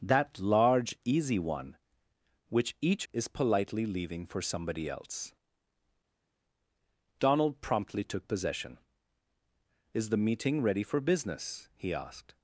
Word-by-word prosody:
"That 135 0 +3
large, 115 +5 +5
easy 135 -3 +2
one, 75 -6 -4 0.7
which 120 +1 +1
each 185 +6 +2
is 115 0 -1
politely 110 -4 +1
leaving 85 -3 -5
for - - -5
somebody 85 -2 -3
else." - - -7 1.9
Donald 145 +1 +4
promptly 105 -1 -1
took - - -7
possession. 60 -1 -3 1.2
"Is 110 -1 -1
the 110 - +3
meeting 115 +7 +1
ready 100 -3 +2
for 145 +7 -1
business?" 135 - -1
he - - -4
asked. - - -10
110 Hz, 115 wpm, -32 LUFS, 95-135 Hz, 1.9 s, large